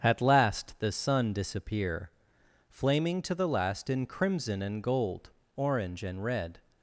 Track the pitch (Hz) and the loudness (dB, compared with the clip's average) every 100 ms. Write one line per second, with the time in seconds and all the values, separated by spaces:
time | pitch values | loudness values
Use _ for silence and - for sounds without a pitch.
0 | 120 113 123 139 110 - - - 107 - | 4 4 6 6 6 0 -10 -4 -4 -2
1 | - 135 113 101 92 98 - 107 95 82 | 0 2 2 -2 -4 -6 -4 -2 -2 -4
2 | 90 _ _ _ _ _ _ - 135 147 | -8 _ _ _ _ _ _ -2 2 2
3 | 165 180 - 180 180 117 92 101 - 131 | 2 -2 -2 -2 0 2 0 -2 -2 -2
4 | 127 - 190 185 117 98 98 107 110 131 | -2 0 0 0 -2 -2 -2 -4 0 0
5 | 107 87 - _ _ - 139 131 92 90 | 0 -4 -12 _ _ -4 -2 0 -2 -4
6 | 95 92 113 120 85 85 _ _ | -6 -4 -2 -2 -4 -10 _ _